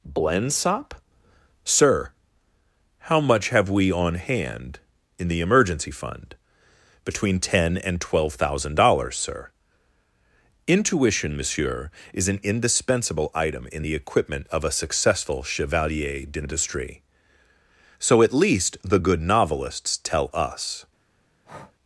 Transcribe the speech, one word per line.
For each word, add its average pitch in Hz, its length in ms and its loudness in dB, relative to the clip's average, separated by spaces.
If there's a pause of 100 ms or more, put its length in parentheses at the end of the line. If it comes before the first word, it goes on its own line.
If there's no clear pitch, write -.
"Blensop?" 123 840 -2 (680)
"Sir?" 110 480 4 (960)
"How 160 120 4
much 120 280 4
have 104 200 4
we 95 220 4
on 85 240 0
hand, 67 640 -6 (400)
in 90 80 -4
the 85 140 0
emergency 92 500 2
fund?" - 440 -12 (720)
"Between 95 340 0
ten 87 380 2
and 87 240 -4
twelve 78 320 0
thousand 73 420 -4
dollars, 78 400 4
sir." - 360 -8 (1160)
"Intuition, 139 680 2
monsieur, 67 540 -4 (220)
is 92 140 -2
an 98 160 -2
indispensable 113 920 -2
item 73 380 -4
in 76 120 -8
the 78 140 -4
equipment - 540 -2
of 78 160 -4
a 76 80 -2
successful 80 720 -2
chevalier 73 840 -4
d'Industrie. 73 760 -8 (960)
So, 117 240 6
at 110 120 4
least, 143 480 2
the 101 160 2
good 87 260 2
novelists 80 760 0
tell 71 360 -2
us..." - 520 -6 (1000)